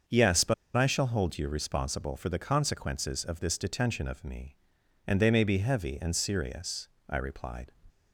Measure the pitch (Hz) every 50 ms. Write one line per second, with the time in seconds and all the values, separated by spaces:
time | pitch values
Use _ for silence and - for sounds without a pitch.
0 | _ _ 123 117 117 98 87 - - - 113 _ _ _ - 120 131 135 - -
1 | 139 127 113 110 95 82 - - 76 71 76 76 - - - 73 67 71 - -
2 | - 76 67 - - 92 85 85 - - 135 151 147 - - - - - 65 -
3 | - 73 67 - - - 85 - 92 85 - - - 95 - - 123 120 - -
4 | 71 65 65 - - 67 62 60 64 67 - _ _ _ _ _ _ _ _ _
5 | _ - 101 92 110 113 117 113 110 98 98 92 98 127 139 113 85 67 69 71
6 | 82 85 82 - - - 101 92 69 62 64 73 85 - - - - _ _ _
7 | _ - 76 67 65 67 - - - 64 60 60 64 - _ _ - - _ _
8 | _ _